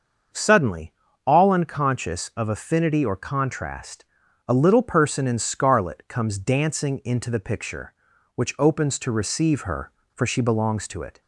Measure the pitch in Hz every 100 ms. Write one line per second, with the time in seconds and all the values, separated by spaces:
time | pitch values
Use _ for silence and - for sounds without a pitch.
0 | _ _ _ - - 214 127 82 82 _
1 | _ _ - 156 196 180 170 - 139 123
2 | - 85 - - 107 107 - 160 165 151
3 | 123 95 - 139 131 - 76 67 - -
4 | _ _ _ _ - 123 165 233 247 175
5 | 147 - 135 117 - - 139 123 87 -
6 | _ 127 110 101 98 135 156 - 143 135
7 | - 123 120 113 - 107 - 67 - _
8 | _ _ _ - 123 - 147 151 147 -
9 | - 110 101 - 160 143 - 69 69 _
10 | _ - 123 - 120 110 110 107 - 87
11 | 65 _